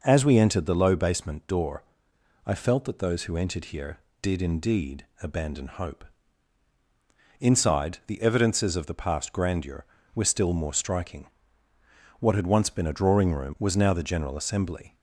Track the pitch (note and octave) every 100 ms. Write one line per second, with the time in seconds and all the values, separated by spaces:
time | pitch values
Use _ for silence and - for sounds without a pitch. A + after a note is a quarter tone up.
0 | C#3+ C#3 C#3 A#2+ G#2+ G2+ D#2+ F2 F#2 F#2
1 | F2+ F2+ - D2+ - F2+ D2+ D2 _ _
2 | _ _ _ _ - G2 - B2+ - -
3 | F#2 F2 - E2 F2+ E2+ - D#2 C#2+ D#2
4 | _ _ G2 F#2 F2+ E2 A2+ A2 C#2 C#2
5 | - _ D#2+ E2 D#2 C#2 C2+ - F2 -
6 | - _ _ _ _ _ _ _ _ _
7 | _ _ _ _ A#2+ B2+ - D2 D2+ -
8 | - G#2 A2+ A#2 A#2 - G2+ E2+ D2+ -
9 | F2+ D#2 - - F2+ F2 C#2 C2+ - _
10 | _ - G#2 - F2+ F2 D2+ - - F2+
11 | F2 C#2+ C#2 _ _ _ _ _ _ _
12 | - _ A2 G2+ F2 G#2 G#2 - E2 D2
13 | F#2+ G2+ F#2 D2 C2+ D2+ G2+ F#2 G2+ F2
14 | D#2 F2 C#2+ C#2+ - G2+ F2+ E2 - _